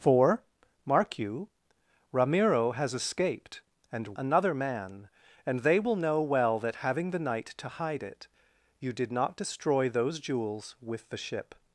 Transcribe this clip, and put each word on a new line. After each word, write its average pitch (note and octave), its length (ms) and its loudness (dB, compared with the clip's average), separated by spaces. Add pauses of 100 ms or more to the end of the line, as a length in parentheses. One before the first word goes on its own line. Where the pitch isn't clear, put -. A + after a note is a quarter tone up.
For, C#3 420 6 (400)
mark D3 360 2
you, A#2 300 -6 (600)
Ramiro C3+ 600 2
has B2+ 240 -4
escaped, - 640 -6 (300)
and G#2 260 -8
another D#3+ 360 2
man, G#2 580 -6 (360)
and B2+ 140 -2
they D#3 180 4
will A3 160 0
know D#3 260 2
well B2 380 2
that A2+ 220 -2
having D#3+ 300 -2
the F3 100 -4
night A#2+ 380 -4
to C#3+ 100 -10
hide D#3 340 -6
it, - 260 -12 (520)
you B2+ 140 -4
did A#2 180 -2
not C3 240 0
destroy C#3 540 0
those B2+ 300 0
jewels A2 600 -4
with A#2 300 -8
the - 80 -6
ship. - 360 -8 (200)